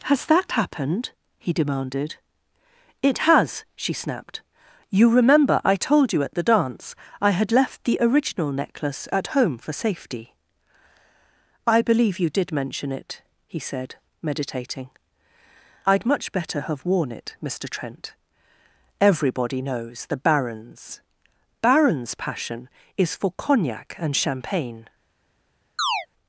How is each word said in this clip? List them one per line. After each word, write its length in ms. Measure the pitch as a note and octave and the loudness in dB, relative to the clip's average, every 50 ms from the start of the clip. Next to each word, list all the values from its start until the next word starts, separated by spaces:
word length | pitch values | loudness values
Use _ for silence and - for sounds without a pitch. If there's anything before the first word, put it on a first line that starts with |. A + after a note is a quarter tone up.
| - | 2
"Has 220 | - C#4+ - - | 0 0 0 2
that 280 | - D#4 F4 F#4+ - | 2 2 2 2 0
happened?" 600 | - - F#3+ - - - C#3 C3+ E3 A3 B3+ - _ _ _ _ _ _ | -2 -2 -2 -4 -4 -4 -2 -2 -2 -2 -4 -8 _ _ _ _ _ _
he 140 | - F3+ D3+ | -4 -4 -2
demanded. 640 | E3+ D3+ C#3+ C#3 C3+ C3+ C3 C3+ C#3 C#3+ D3+ - _ _ _ _ _ _ _ _ _ _ _ _ _ _ _ _ _ - | 0 0 0 -2 -4 -4 -4 -4 -4 -4 -4 -8 _ _ _ _ _ _ _ _ _ _ _ _ _ _ _ _ _ 0
"It 160 | - F#3 - | 0 0 2
has," 460 | - - E4 B3 E3 A#2+ - - - _ _ | 4 4 6 6 4 2 -4 -14 -16 _ _
she 180 | - - - E3 | -10 -6 -6 -6
snapped. 500 | - - D3+ B2+ A#2 - - - - _ _ _ _ _ _ _ _ _ _ | -4 -6 -8 -8 -8 -10 -16 -18 -18 _ _ _ _ _ _ _ _ _ _
"You 200 | - F#3+ A3+ A#3 | 4 6 6 8
remember 520 | A3+ B3+ A#3 A#3+ C#4+ D4+ D4+ G3+ D3+ - - | 8 6 6 8 6 6 6 4 2 2 2
I 120 | F#3+ G3 | 2 0
told 400 | F#3+ - - C#4+ D4+ C#4 - - | 0 2 2 4 4 4 4 2
you 80 | D3+ C#3+ | 0 -2
at 100 | - _ | -2 _
the 140 | E3+ E3+ | -2 2
dance 480 | G#3+ A#3 G3 D3 B2+ A2+ - - - - _ - - - - | 4 4 4 2 0 -6 -10 -16 -18 -18 _ -20 -20 -8 0
I 120 | - G#3 | 0 2
had 200 | F#3+ F3 A3 F#3 | 2 2 0 2
left 320 | A3+ B3+ C4+ - - _ _ | 4 2 2 2 -4 _ _
the 140 | A#3 A3+ - | -2 0 0
original 520 | A#3 A#3 B3 D4 C#4+ - - - D#3+ C#3+ | 0 2 2 0 0 -2 -4 -4 -4 -2
necklace 560 | C#3 C3+ C#3+ - _ - - C#3+ C3+ - - - | -2 -4 -4 -6 _ -6 -6 -6 -6 -6 -8 -4
at 220 | - G3 F3+ - - | -4 -4 -4 0 0
home 240 | C#4 B3 F3 B2+ | 2 2 2 0
for 160 | A#2 - - D3 | -4 -8 -10 -8
safety?" 640 | - - A3 F3+ - - - - A2+ A2 _ _ _ _ _ _ _ _ _ _ _ _ _ _ _ _ _ _ _ _ _ _ _ _ _ _ _ _ | -4 -4 -4 -4 -4 -8 -12 -12 -12 -12 _ _ _ _ _ _ _ _ _ _ _ _ _ _ _ _ _ _ _ _ _ _ _ _ _ _ _ _
"I 160 | A#3+ A3 A#3 | 2 4 4
believe 380 | A3+ - A#3 A3+ A#3+ G#3+ F3 - | 4 4 4 4 4 2 2 0
you 100 | F3+ D#3 | -2 0
did 220 | - - - - | 0 -2 -2 0
mention 400 | D#3 C#3+ C3+ C#3 B2+ - - C#3 | -2 -2 -2 -4 -6 -6 -6 -4
it," 300 | C3+ C3+ - - - - _ _ _ _ _ | -6 -6 -8 -14 -16 -16 _ _ _ _ _
he 140 | _ - D3+ | _ -8 -8
said, 360 | - - - B2+ B2+ - - _ _ _ _ _ | -8 -6 -8 -8 -8 -8 -12 _ _ _ _ _
meditating. 680 | - D#3 C#3+ - C#3+ - - B2+ B2 - - C#3+ C3 C3 _ _ _ _ _ _ _ _ _ _ _ _ _ _ _ _ _ _ _ | -6 -4 -4 -4 -6 -4 -6 -8 -8 -8 -10 -12 -12 -14 _ _ _ _ _ _ _ _ _ _ _ _ _ _ _ _ _ _ _
"I'd 200 | G3 G3 F#3+ - | 2 2 2 2
much 260 | A#3 C#4+ - - - | 0 -2 -2 -2 -6
better 300 | - F#3 E3 - - D3+ | -4 -6 -6 -4 -6 -6
have 240 | C3 - D3+ C#3 - | -4 -4 -6 -4 -2
worn 260 | F3 F#3+ F#3 D#3 B2 | 0 0 0 0 -2
it, 240 | A#2+ - _ - - _ | -6 -12 _ -16 -14 _
Mister 260 | - C#3 - - - | -8 -8 -6 -6 -8
Trent. 460 | B2 - - - A#2 A#2 - - - _ _ _ _ _ _ _ _ _ _ _ _ _ _ _ _ _ _ | -10 -8 -8 -10 -10 -12 -12 -18 -20 _ _ _ _ _ _ _ _ _ _ _ _ _ _ _ _ _ _
Everybody 600 | G3+ G#3 F3+ - - C3 - C3 B2 A#2 C3+ B2+ | 4 4 4 4 0 -2 0 0 -4 -2 -4 -4
knows 440 | C3 C3+ C3 A#2+ A#2 A#2 A#2 - - | -4 -4 -6 -6 -6 -8 -12 -16 -8
the 120 | _ D3+ | _ -8
Baron's 840 | C3+ _ E3 D#3 C#3+ C3 A#2+ A2+ A2 A2 A#2+ - - - - - - _ _ _ _ _ _ _ _ _ _ _ _ | 0 _ 2 2 2 0 -2 -8 -10 -14 -18 -20 -20 -20 -20 -20 -20 _ _ _ _ _ _ _ _ _ _ _ _
Baron's 540 | - A#3+ C4 D#4 D#4 C4+ F3 C3 A#2+ - - | 2 4 4 6 4 4 2 0 -4 -8 -10
passion 560 | - - - B2 - - - A#2 A#2 B2 - _ _ _ _ _ | -8 -8 -8 -8 -8 -8 -8 -8 -10 -10 -16 _ _ _ _ _
is 180 | - F#3 - - | -2 -2 -2 0
for 160 | - - F#3 | -2 -4 -4
cognac 640 | _ - - - C#4+ A#3+ E3+ B2+ A2 - - _ - | _ -4 0 2 2 2 2 0 -2 -6 -12 _ -8
and 180 | - F3 D3 C#3 | -4 -4 -2 -2
champagne. 720 | - - D#3 C3+ C3 B2 - G#3 F3 C3+ A#2+ A2+ A2+ A2 - _ _ _ _ _ _ _ _ _ _ _ _ _ _ _ _ _ - C6+ - A#5 E5+ D#5+ _ _ _ _ | -2 -2 -2 -2 -4 -6 -4 -4 -4 -4 -4 -8 -12 -18 -20 _ _ _ _ _ _ _ _ _ _ _ _ _ _ _ _ _ -6 -6 -4 -6 -6 -10 _ _ _ _